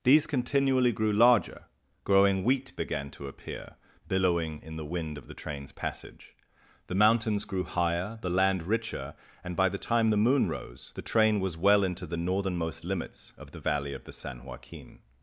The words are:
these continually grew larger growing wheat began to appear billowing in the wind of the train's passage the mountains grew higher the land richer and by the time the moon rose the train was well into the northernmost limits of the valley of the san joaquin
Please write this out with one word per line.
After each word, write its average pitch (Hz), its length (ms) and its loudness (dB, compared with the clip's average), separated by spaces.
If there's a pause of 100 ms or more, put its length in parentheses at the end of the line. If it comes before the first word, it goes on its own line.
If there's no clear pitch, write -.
these 147 220 6
continually 131 640 2
grew 107 220 0
larger 113 520 4 (400)
growing 98 380 4
wheat 131 320 0
began 71 360 -4
to 71 160 -8
appear 64 480 -10 (320)
billowing 85 560 2
in 80 120 -8
the 80 100 -4
wind 78 300 -2
of 65 120 -10
the - 80 -10
train's 69 360 -8
passage - 640 -8 (520)
the 92 80 -4
mountains 107 500 2
grew 95 180 -2
higher 87 600 0
the 92 60 -2
land 95 340 2
richer 82 500 -4 (300)
and 90 120 -4
by 95 140 2
the 92 80 -2
time 113 320 2
the 107 80 2
moon 117 320 2
rose 60 460 -8
the 92 80 -6
train 110 380 2
was 90 160 -2
well 101 260 4
into 90 240 -2
the 82 100 -2
northernmost 87 680 -2
limits 90 520 -4
of 71 140 -12
the 80 80 -10
valley 71 340 -2
of 65 120 -8
the - 80 -10
san 62 320 -8
joaquin 62 560 -12 (220)